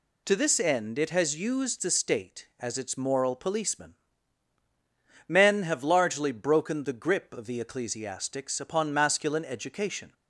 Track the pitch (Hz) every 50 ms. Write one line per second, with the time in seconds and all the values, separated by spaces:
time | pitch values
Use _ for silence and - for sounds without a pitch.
0 | _ _ _ _ _ - 196 190 285 302 - - 190 165 139 117 107 110 113 135
1 | 156 156 165 180 175 143 147 156 190 233 262 262 269 240 - - 190 180 - -
2 | - - 156 110 92 - _ - - _ _ _ - 120 117 131 127 - - 135
3 | 131 135 135 131 131 131 127 127 - 190 202 226 202 - - - 87 85 85 _
4 | _ _ _ _ _ _ _ _ _ _ _ _ _ _ _ _ _ _ _ _
5 | _ _ - - - - 160 185 202 208 208 208 185 160 165 123 131 147 175 180
6 | 180 165 - 143 147 143 120 107 - 139 151 156 151 - 160 151 135 143 127 113
7 | - 156 196 170 - _ - 120 110 120 123 120 113 - - 135 120 101 - 113
8 | 107 101 95 92 - - - 139 135 - - - 143 - 165 160 156 151 143 147
9 | 147 147 - - - 151 147 160 160 127 127 113 - 135 - - 208 190 - -
10 | - 76 _ _ _